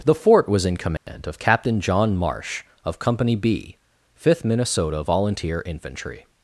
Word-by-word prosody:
The 155 +3 +5
fort 215 - +6
was 100 -2 +2
in 90 -1 -1
command 80 -3 -8
of - - -8
Captain 115 -3 +2
John 95 +2 +1
Marsh, 85 -3 -4 0.2
of - - -5
Company 120 0 0
"B," 110 -3 -2 0.4
Fifth 165 +1 +2
Minnesota 115 -10 0
Volunteer 95 -1 -1
Infantry. 85 -2 -11
105 Hz, 150 wpm, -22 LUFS, 85-120 Hz, 0.4 s, fort